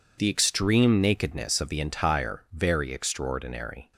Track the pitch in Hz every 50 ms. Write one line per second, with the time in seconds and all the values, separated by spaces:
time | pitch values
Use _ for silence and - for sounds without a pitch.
0 | _ _ _ - 104 104 92 - - - - - 98 98 110 117 123 120 113 98
1 | 98 101 104 - - 76 - - 113 - - - 76 69 78 73 73 76 - -
2 | - 80 78 71 64 55 50 - _ _ - 78 98 87 85 78 71 65 65 65
3 | - - - - 69 65 65 64 64 62 62 60 58 57 - 58 - _ _